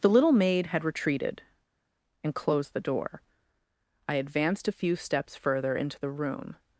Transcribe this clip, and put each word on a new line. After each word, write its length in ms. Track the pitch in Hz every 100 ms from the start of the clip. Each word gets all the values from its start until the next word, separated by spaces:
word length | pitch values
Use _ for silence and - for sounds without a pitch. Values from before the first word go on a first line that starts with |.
The 80 | 202
little 220 | 226 320
maid 360 | 247 185 180 175
had 160 | 165
retreated, 600 | 160 - - 139 - - - _ _ _ _ _ _ _
and 100 | 156
closed 400 | - - 147 143
the 60 | -
door. 420 | - 127 - - _ _ _ _ _ _ _ _ -
I 80 |
advanced 540 | 143 139 147 156 196 -
a 100 | -
few 160 | 175
steps 400 | 175 - 143 -
further 400 | - 143 135 135
into 240 | 127 143 -
the 100 | 139
room. 460 | 143 147 - - - _